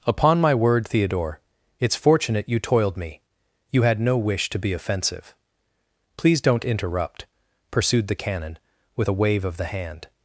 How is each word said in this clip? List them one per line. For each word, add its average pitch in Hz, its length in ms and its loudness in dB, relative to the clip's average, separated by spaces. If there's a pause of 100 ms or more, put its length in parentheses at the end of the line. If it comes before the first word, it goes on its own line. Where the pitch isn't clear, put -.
"Upon 156 360 4
my 151 140 4
word, 117 320 2
Theodore, 90 560 -2 (380)
it's 120 160 -2
fortunate 135 520 2
you 117 120 0
toiled 104 380 0
me 80 240 -10 (500)
you 127 120 2
had 113 160 2
no 123 180 0
wish 104 320 -2
to 104 100 -4
be 95 140 -2
offensive." 90 640 -6 (840)
"Please 165 240 4
don't 120 240 2
interrupt," 90 600 -4 (460)
pursued 120 360 2
the 101 80 -2
Canon, 82 420 -6 (380)
with 107 140 0
a 98 60 0
wave 104 300 0
of 87 140 -4
the 90 80 -4
hand. 85 420 -10 (160)